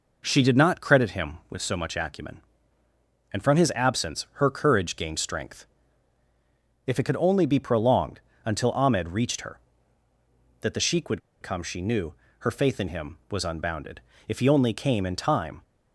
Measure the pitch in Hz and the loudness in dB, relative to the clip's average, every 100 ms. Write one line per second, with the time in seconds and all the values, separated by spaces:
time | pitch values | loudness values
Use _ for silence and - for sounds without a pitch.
0 | _ _ - 147 131 127 165 - - 135 | _ _ 0 4 4 6 4 2 4 4
1 | 117 98 76 80 _ 98 - 90 82 85 | 4 -2 -6 -8 _ -10 -6 -4 -4 -4
2 | 78 - 71 - _ _ _ _ _ _ | -6 -8 -14 -16 _ _ _ _ _ _
3 | _ _ _ 104 139 147 165 117 127 - | _ _ _ -2 2 4 4 2 0 0
4 | 82 71 - - 139 - 151 110 87 - | -6 -8 -12 0 0 2 2 2 0 -6
5 | 80 78 - 82 64 - - _ _ _ | -6 -4 -6 -6 -8 -16 -20 _ _ _
6 | _ _ _ _ _ _ _ _ - 127 | _ _ _ _ _ _ _ _ -4 -2
7 | 123 117 175 196 151 135 - 113 117 113 | -2 2 2 4 4 2 2 2 4 2
8 | 69 - _ _ 110 101 120 120 135 104 | 0 -8 _ _ -4 0 0 2 2 2
9 | 82 95 120 - - - _ _ _ _ | -2 -2 -2 -4 -10 -16 _ _ _ _
10 | _ _ _ _ _ _ 110 107 - 170 | _ _ _ _ _ _ -4 -2 0 -2
11 | - 107 _ _ - 92 82 90 95 117 | -2 -6 _ _ -8 -6 -6 -6 -2 -2
12 | 80 - _ _ 120 - 139 113 92 85 | -4 -10 _ _ -6 0 0 0 -6 -6
13 | 73 - _ 98 90 82 85 80 - - | -10 -14 _ -6 -4 -4 -4 -6 -10 -18
14 | _ _ - 107 127 147 123 101 139 110 | _ _ -8 0 4 4 4 0 -2 0
15 | 92 90 - 143 78 - _ _ _ | -2 -2 -2 -2 -4 -12 _ _ _